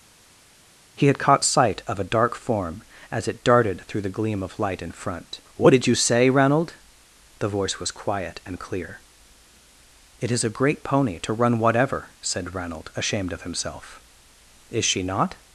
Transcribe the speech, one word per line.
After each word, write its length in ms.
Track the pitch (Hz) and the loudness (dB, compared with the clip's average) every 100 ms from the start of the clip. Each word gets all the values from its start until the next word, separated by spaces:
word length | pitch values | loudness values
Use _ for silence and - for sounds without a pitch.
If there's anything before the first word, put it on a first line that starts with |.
| _ _ _ _ _ _ _ _ _ - | _ _ _ _ _ _ _ _ _ 2
He 120 | 139 | 4
had 100 | 135 | 4
caught 260 | - 139 | 4 4
sight 380 | - - 120 90 - | 4 4 4 2 -6
of 140 | 98 | -6
a 40 | |
dark 300 | 92 113 117 | 0 2 2
form 480 | - - 110 87 92 - - - | 0 -2 -2 -2 -8 -16 -20 -8
as 160 | 120 110 | -6 -4
it 160 | - | -2
darted 400 | - 123 113 87 - | 4 4 4 -4 -6
through 160 | 107 | -6
the 80 | 98 | -4
gleam 320 | 101 110 104 | -4 -2 -2
of 160 | 92 - | -6 -4
light 240 | 101 92 | -4 -4
in 100 | 87 | -8
front. 500 | - - 85 - - _ - | -10 -10 -10 -12 -18 _ 2
"What 160 | 165 | 6
did 140 | 131 123 | 6 4
you 80 | |
say, 360 | 117 - 120 127 | 2 2 4 6
Ranald?" 440 | 135 135 151 170 - - _ _ _ - - | 6 4 4 0 -10 -20 _ _ _ -20 -6
The 100 | 107 | -4
voice 280 | 101 95 - | -2 -4 -4
was 140 | 87 | -8
quiet 480 | - - 101 85 - 98 | -6 -6 -4 -6 -12 -12
and 120 | 90 | -12
clear. 440 | - 98 82 - - _ - _ _ - _ _ - _ _ - | -8 -8 -8 -14 -20 _ -20 _ _ -20 _ _ -20 _ _ -8
"It 120 | 120 | -4
is 120 | 120 | -2
a 60 | 117 | -2
great 340 | 107 135 - | 0 0 0
pony 360 | - 139 135 82 | -2 0 0 -2
to 140 | - | -6
run 240 | 110 120 113 | 0 2 4
whatever," 520 | 113 113 135 82 - - | 4 4 0 -2 -8 -12
said 320 | - 101 90 | -8 -6 -6
Ranald, 360 | 92 87 80 - - | -8 -8 -10 -10 -6
ashamed 380 | - 110 92 | -4 -4 -4
of 80 | 82 | -6
himself. 600 | 87 82 82 69 - - - - _ _ _ - - | -8 -8 -8 -10 -18 -20 -20 -20 _ _ _ -20 -6
"Is 160 | 117 - | -4 -2
she 160 | 101 | -2
not?" 340 | 92 98 180 - _ | -2 -2 -2 -4 _